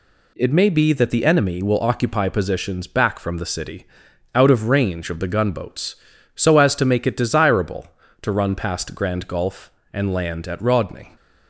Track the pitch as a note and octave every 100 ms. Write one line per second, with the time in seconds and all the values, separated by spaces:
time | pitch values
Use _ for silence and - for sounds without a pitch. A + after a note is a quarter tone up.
0 | _ _ _ - B2 D3+ G#3 D#3 D#3 C#3
1 | A#2+ A#2+ - F3 F#2+ F2 G2+ G#2 A#2 -
2 | A#2 A2+ F#2+ G#2+ G2 F#2 - F#2 F2+ B2+
3 | A#2 - F2+ E2+ E2+ - D2+ F2 - -
4 | - _ _ B2 C#3 B2 A2 C#3 A2 E2+
5 | - E2 F2+ G#2 G#2+ D#2+ F2 - - -
6 | _ _ _ - D#3+ D#3 C#3+ - C3 B2
7 | B2+ - A#2+ D#3 D#3 A2 E2 A1 - _
8 | _ _ - G2+ G2+ F#2+ G#2 F2+ - -
9 | F#2+ F2+ F2+ F2 F#2 - - _ _ G#2
10 | G2+ F#2 F2 E2 F2 F2 A2+ B2 G#2 -
11 | - - _ _